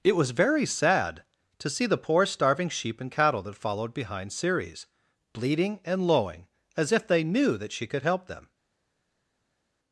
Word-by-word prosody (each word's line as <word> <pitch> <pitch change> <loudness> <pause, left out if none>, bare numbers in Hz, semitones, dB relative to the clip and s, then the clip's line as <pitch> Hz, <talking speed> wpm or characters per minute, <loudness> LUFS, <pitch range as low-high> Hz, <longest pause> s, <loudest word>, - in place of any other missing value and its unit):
It - - +5
was 150 -7 +2
very 290 - +3
sad - - +2 0.4
to - - -4
see 250 - 0
the - - +2
poor 170 +5 +3
starving 180 -3 +1
sheep 115 -6 -5
and 130 -1 -9
cattle 150 0 +3
that 105 -1 -12
followed 110 +2 -5
behind 100 -7 -7
Ceres, 150 - -3 0.5
bleating 170 - -1
and 180 +1 -1
lowing 90 - +1 0.3
as 160 +8 +1
if 220 -1 +3
they 170 -5 +3
knew 220 - +2
that 105 +1 -9
she 120 - -5
could 140 +4 -5
help 185 +2 0
them. - - -14
150 Hz, 170 wpm, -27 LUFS, 115-185 Hz, 0.5 s, It